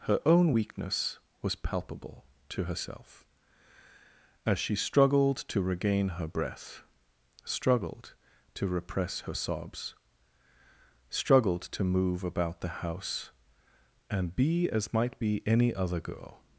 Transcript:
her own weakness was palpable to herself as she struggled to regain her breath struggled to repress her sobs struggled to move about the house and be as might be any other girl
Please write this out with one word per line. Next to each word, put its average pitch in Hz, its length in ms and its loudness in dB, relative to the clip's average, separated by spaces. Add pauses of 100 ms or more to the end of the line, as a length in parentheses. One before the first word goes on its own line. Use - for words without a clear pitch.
her 104 200 4
own 170 300 6
weakness - 640 -2 (220)
was 95 140 -2
palpable - 720 -6 (240)
to - 160 -4
herself - 600 -8 (1200)
as 101 140 2
she - 160 -2
struggled 139 640 4 (120)
to 101 120 0
regain 95 480 0
her 85 180 -4
breath - 560 -6 (640)
struggled - 680 -2 (380)
to - 140 -2
repress 90 540 -2
her 80 120 -8
sobs - 600 -6 (1120)
struggled 110 540 4
to - 200 -6
move 92 400 2
about 87 380 -2
the 90 60 -4 (180)
house - 460 -8 (800)
and 92 260 -2
be 165 340 2
as - 240 -2
might 117 260 0
be 107 300 0
any 117 260 4
other 90 260 0
girl - 460 -10 (140)